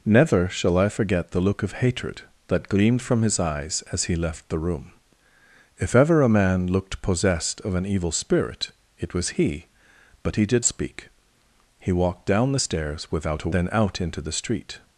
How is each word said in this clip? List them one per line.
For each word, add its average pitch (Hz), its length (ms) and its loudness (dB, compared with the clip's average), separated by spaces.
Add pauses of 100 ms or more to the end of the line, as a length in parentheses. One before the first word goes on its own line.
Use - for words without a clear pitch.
Never 107 420 4
shall 90 320 0
I 101 100 4
forget 95 400 -2
the 90 120 -2
look 98 200 0
of 98 120 -4
hatred - 500 -4 (240)
that 87 220 -2
gleamed 113 340 4
from 117 180 0
his 110 180 2
eyes 76 520 -4
as - 140 -4
he 92 100 0
left 82 340 -4
the - 80 -4
room. 78 360 -4 (840)
If - 180 -4
ever 151 280 6
a 123 60 4
man 92 380 4
looked 92 360 -2
possessed 90 580 0
of 95 140 -4
an 90 100 0
evil 95 260 0
spirit, - 600 -2 (260)
it - 160 -8
was 87 160 -2
he; 87 380 -2 (560)
but - 140 -2
he 107 100 4
did 120 180 2
speak. - 440 -6 (720)
He 98 140 -2
walked 90 320 0
down 117 260 0
the 135 80 -2
stairs 78 560 -6
without 80 300 -4
a 82 100 -4
then 90 180 0
out 104 300 0
into 82 200 -6
the 78 120 -8
street. - 480 -8 (180)